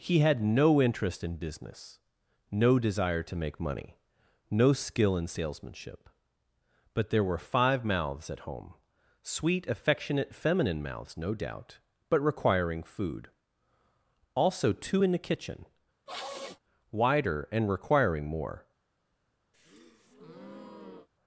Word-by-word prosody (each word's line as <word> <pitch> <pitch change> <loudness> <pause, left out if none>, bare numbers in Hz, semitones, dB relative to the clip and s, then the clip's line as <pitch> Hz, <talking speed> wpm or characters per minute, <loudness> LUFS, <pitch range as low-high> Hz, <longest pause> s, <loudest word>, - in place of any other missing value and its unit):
He 175 - +2
had 150 -5 +5
no 140 +8 +6
interest 110 -7 0
in 85 0 -5
business, 80 -1 -11 0.5
no 120 +5 +5
desire 90 -7 0
to 85 +3 -10
make 80 -3 -5
money, - - -7 0.5
no 120 +6 +6
skill 115 -7 +1
in 85 -1 -3
salesmanship. 80 -4 -9 0.9
But 110 -2 -1
there 110 -1 +4
were 90 -3 -1
five 125 +7 +2
mouths 80 -7 -2
at - - -10
home; - - -12 0.5
sweet 180 +3 -1
affectionate 145 -2 0
feminine 155 - +1
mouths 70 -3 -10
no - - -4
doubt, - - -10 0.3
but - - +5
requiring 90 - +1
food. - - -7 1.0
Also 185 +3 +2
two 195 0 0
in 190 -2 +5
the 175 0 -2
kitchen, 170 - -5 1.3
wider, 115 - +2
and 110 -2 +1
requiring 95 - +2
more 80 0 -7
110 Hz, 115 wpm, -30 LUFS, -, 1.3 s, no